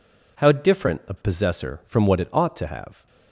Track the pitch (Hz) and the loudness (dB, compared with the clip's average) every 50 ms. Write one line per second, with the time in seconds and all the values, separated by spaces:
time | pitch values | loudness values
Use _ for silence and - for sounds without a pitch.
0 | _ _ _ _ _ _ _ - 151 147 151 139 - 185 196 190 - 95 80 - | _ _ _ _ _ _ _ 2 2 2 2 4 2 0 0 2 0 -2 -2 -2
1 | - - 95 _ - 104 90 85 101 90 85 - - 64 69 78 _ _ - 120 | -6 -12 -14 _ -4 -4 -2 0 -2 -2 -2 -4 -8 -10 -10 -12 _ _ 0 2
2 | 104 98 95 87 85 - - 147 175 160 - - 90 78 73 57 50 - - _ | 4 4 2 2 0 -2 -2 -2 -2 -2 -4 -8 -10 -10 -10 -12 -14 -16 -20 _
3 | _ _ _ _ _ _ | _ _ _ _ _ _